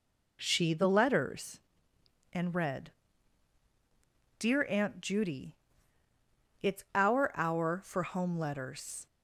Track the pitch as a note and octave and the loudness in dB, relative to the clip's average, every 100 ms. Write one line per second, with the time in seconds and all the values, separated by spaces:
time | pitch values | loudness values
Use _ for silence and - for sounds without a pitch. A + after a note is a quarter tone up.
0 | _ _ _ _ - - E3 D#3+ F#3+ G3 | _ _ _ _ 0 2 2 4 4 6
1 | C4 G3+ C3 - - - _ _ _ _ | 6 2 0 -6 -14 -16 _ _ _ _
2 | _ _ _ F3+ F3 F3 D#3 C3 D#3 _ | _ _ _ -4 -2 0 -2 -4 -12 _
3 | _ _ _ _ _ _ _ _ _ _ | _ _ _ _ _ _ _ _ _ _
4 | _ _ _ _ A3 C#4 - G#3 G#3 F#3 | _ _ _ _ 0 2 2 0 0 -4
5 | - G3 G3 C3 E3 - _ _ _ _ | -4 -2 -2 -4 -10 -18 _ _ _ _
6 | _ _ _ _ _ _ G3 F#3+ - G3+ | _ _ _ _ _ _ -4 -4 -4 2
7 | G3+ B3 C#4 - E3 E3 E3 F3+ - F#3+ | 4 4 2 0 0 2 0 -2 -4 -4
8 | E3 F#3 F3+ E3+ D#3 C#3 C3 C3+ - - | -2 -2 -2 -2 -2 -4 -8 -10 -12 -14
9 | - _ | -14 _